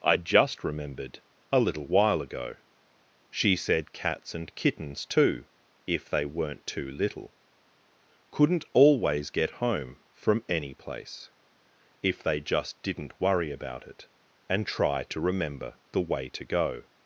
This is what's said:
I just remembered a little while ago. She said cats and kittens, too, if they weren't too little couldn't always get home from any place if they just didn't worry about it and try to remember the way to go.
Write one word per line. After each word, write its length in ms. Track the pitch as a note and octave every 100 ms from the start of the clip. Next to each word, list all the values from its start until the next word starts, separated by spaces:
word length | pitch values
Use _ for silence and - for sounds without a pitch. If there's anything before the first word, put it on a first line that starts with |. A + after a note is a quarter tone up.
I 160 | D#2+ F2
just 460 | E2+ G2+ C#3 -
remembered 580 | D#2+ D2+ D2 C2+ C2 - _ _ _
a 80 | C3
little 280 | G#2 D#2
while 360 | C#2+ F#2 G#2+ F2
ago. 360 | C#2 C2 A#1+ A1+ _ _ _ _ _ _ _
She 280 | - G#2+ F#2
said 360 | - E2 D#2+
cats 420 | - E2+ D#2 -
and 200 | E2+ E2
kittens, 500 | - D3 - D2 C#2+
too, 420 | - - C3+ B1+ - _ _ _ -
if 220 | E2+ -
they 160 | D#2
weren't 420 | D2 D#2+ D2+ - -
too 240 | - C2+
little 440 | C#2 G#2 - G1+ _ _ _ _ _ _ _ _ _ _
couldn't 340 | - D3 F3 -
always 580 | B2 C#3+ C#3 F2 D2 D2
get 200 | E2+ D#2
home 480 | - B2 F2+ B1+ C2+ _
from 320 | _ - G#2+ -
any 260 | D#2+ C#2+
place 560 | C2+ - A#1+ - - - _ _ _ _ _ _ _
if 200 | F#2+ -
they 180 | - D2+
just 400 | D2 D#2+ - -
didn't 360 | G2 F2 C#2+ -
worry 300 | F#2+ F#2+ D#2+
about 360 | C2+ C2+ B1+ C2
it 200 | - - _ _ _ -
and 160 | G2 G#2+
try 360 | - E2 C#2
to 180 | C2 D#2+
remember 580 | E2+ F#2+ D#2 C#2 A#1+ - _
the 80 | G2
way 280 | E2+ D2 C2
to 160 | -
go. 380 | - F2 D#2 A#1+ - _